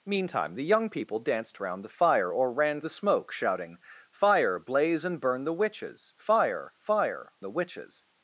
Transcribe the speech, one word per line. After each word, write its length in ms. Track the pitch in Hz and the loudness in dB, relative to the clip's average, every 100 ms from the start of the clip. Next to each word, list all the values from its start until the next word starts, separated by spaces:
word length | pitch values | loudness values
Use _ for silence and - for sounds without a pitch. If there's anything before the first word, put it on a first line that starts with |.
Meantime 500 | 196 196 180 120 78 | -2 -2 0 -2 -4
the 80 | 92 | -4
young 260 | 156 214 220 | 0 2 2
people 300 | 147 110 110 | -6 -4 -4
danced 400 | 120 113 117 - | 0 -2 -4 -8
round 260 | 98 92 | -6 -6
the 100 | 104 | -10
fire 380 | - 170 131 90 | 2 4 4 2
or 180 | 87 127 | 2 0
ran 300 | 120 151 147 | 2 0 0
the 100 | 156 | -6
smoke 420 | - 202 135 - | -2 2 2 0
shouting, 460 | - 113 92 85 87 - - _ | -2 -2 -2 -6 -14 -20 -20 _
"Fire! 480 | - 202 190 113 90 | 2 4 6 4 0
blaze 480 | - 135 160 160 | 0 2 2 2
and 160 | 180 165 | -2 -2
burn 220 | 127 127 | -2 -2
the 100 | 139 | -4
witches; 640 | 165 214 - - - - _ | -2 -2 -2 -12 -12 -20 _
fire! 560 | - 220 143 87 69 | 0 2 2 -2 -8
fire! 580 | _ - 214 143 76 - _ | _ -2 0 0 -4 -12 _
the 100 | 98 | -6
witches." 560 | 135 175 - - - _ _ | -4 -4 -8 -14 -18 _ _